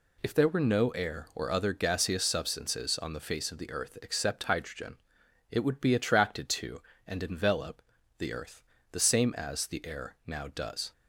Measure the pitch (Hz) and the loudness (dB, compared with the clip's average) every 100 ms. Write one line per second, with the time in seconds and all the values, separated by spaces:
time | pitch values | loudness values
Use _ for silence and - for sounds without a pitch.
0 | _ _ - - 156 175 135 104 123 - | _ _ 0 4 4 4 4 4 4 2
1 | 87 78 - - 76 92 101 92 85 90 | -4 -6 -10 -6 0 2 2 2 0 2
2 | - 92 - 85 80 - 78 - - - | 2 2 0 0 -2 -4 -4 -4 -2 -2
3 | 82 76 - 80 - 80 - 69 64 - | -4 -8 -4 -4 -4 -6 -8 -6 -8 -12
4 | - - 104 - - 87 - - - - | -6 0 0 0 0 0 -2 -12 -12 -14
5 | _ _ _ _ _ 117 135 135 131 123 | _ _ _ _ _ 0 0 2 2 2
6 | - 110 104 - 71 - 60 60 - _ | 6 6 6 0 -4 -4 -4 -10 -16 _
7 | - 92 92 85 101 90 76 - _ _ | -8 -6 -4 2 2 2 -2 -14 _ _
8 | _ _ 73 60 - - _ _ _ - | _ _ -6 -6 -10 -18 _ _ _ 0
9 | - 117 120 - 76 73 - 73 - 73 | 4 6 4 0 -6 -6 -6 -6 -8 -8
10 | 60 _ - 76 71 - 62 - - _ | -10 _ -8 -8 -6 -6 -6 -6 -8 _